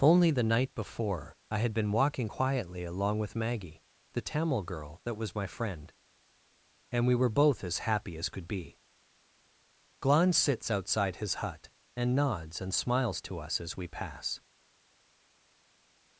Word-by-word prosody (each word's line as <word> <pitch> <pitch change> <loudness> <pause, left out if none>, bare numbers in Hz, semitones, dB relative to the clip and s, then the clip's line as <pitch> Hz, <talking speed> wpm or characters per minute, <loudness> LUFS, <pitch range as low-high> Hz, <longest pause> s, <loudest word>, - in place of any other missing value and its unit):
Only 170 +3 +8
the 130 -5 +2
night 115 +3 +2
before, 100 -7 -4
I 105 - 0
had 115 -1 0
been 105 -2 +1
walking 125 +2 +2
quietly 110 -8 -1
along 100 +5 0
with 105 0 -3
Maggie, 110 -8 -3 0.3
the - - -1
Tamil 150 -8 0
girl 80 -1 -8
that 120 -2 -4
was 110 -4 -4
my 100 -2 -1
friend, 95 -6 -6 1.0
and 120 0 +3
we 125 0 +5
were 125 0 +4
both 145 -2 +4
as 90 -1 0
happy 105 -7 -1
as 80 - -1
could 90 -4 -9
be. 95 -4 -6 1.2
Glahn 160 +7 +6
sits 140 -7 +4
outside 100 -1 +1
his 105 -3 -1
hut, - - -6 0.3
and 125 +1 +2
nods 100 - 0
and 95 0 -5
smiles 125 +1 +2
to 90 - -7
us 75 +2 -2
as 85 0 -6
we 90 -2 -6
pass. - - -5
110 Hz, 155 wpm, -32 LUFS, 90-125 Hz, 1.2 s, Only